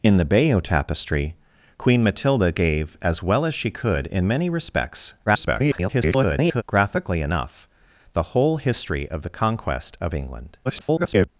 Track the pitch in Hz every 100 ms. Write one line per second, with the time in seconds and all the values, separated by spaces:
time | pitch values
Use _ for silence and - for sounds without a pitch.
0 | 110 98 76 101 156 104 - 78 - 80
1 | - 73 73 - _ _ _ - 127 123
2 | 110 95 139 135 87 82 85 76 76 -
3 | 90 80 87 117 160 151 117 - 120 76
4 | 69 95 92 131 175 170 - - 60 -
5 | - - - 104 - 65 143 - 175 123
6 | - 135 101 69 170 131 - 101 101 -
7 | - 85 73 85 60 - - _ _ _
8 | _ 85 87 123 147 160 131 117 - 71
9 | 71 80 - - 110 113 - 65 - -
10 | 87 78 67 60 58 - - - - 165
11 | 175 196 185